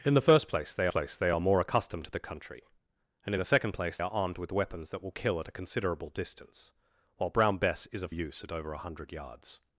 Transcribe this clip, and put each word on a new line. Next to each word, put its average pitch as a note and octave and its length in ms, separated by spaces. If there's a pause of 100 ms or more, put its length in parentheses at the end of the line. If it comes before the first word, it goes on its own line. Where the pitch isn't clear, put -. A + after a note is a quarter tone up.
In C#3+ 120
the C3+ 60
first D#3 260
place - 260
they F#2 160
place E2 260
they F2+ 140
are E2+ 100
more F#2 220
accustomed F2 420
to - 60
the - 100
country, - 420 (640)
and G#2 100
in F#2 60
the F#2 80
second A2+ 280
place F2 260
are F2+ 120
armed F#2+ 260
with F2+ 160
weapons F2+ 380
that F#2+ 120
will F#2+ 80
kill - 300
at - 80
a - 40
considerable F2 580
distance, - 600 (460)
while F2+ 140
Brown G#2+ 260
Bess F2 300
is G2 160
of F2 120
use D#2+ 340
at - 100
over D#2 200
a D#2 60
hundred E2 320
yards. C2+ 500 (180)